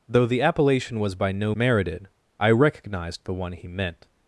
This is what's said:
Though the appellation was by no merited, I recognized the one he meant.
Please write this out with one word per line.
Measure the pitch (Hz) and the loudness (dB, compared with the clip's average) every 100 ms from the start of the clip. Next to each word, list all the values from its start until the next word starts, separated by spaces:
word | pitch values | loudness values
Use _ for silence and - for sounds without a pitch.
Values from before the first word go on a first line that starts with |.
| - | 2
Though | 123 | 2
the | 120 123 | 2 2
appellation | 147 170 139 131 - 113 | 0 2 2 2 -2 -4
was | 104 | -4
by | 92 98 | -2 -4
no | 98 107 | -2 -2
merited, | 107 123 113 90 87 98 _ _ - | 0 2 2 0 -6 -14 _ _ 0
I | 107 | 4
recognized | 113 147 - 104 95 85 - | 6 4 2 -10 -8 -8 -10
the | - | -8
one | 92 90 | -6 -6
he | 90 90 | -8 -10
meant. | 90 92 82 _ _ | -6 -6 -6 _ _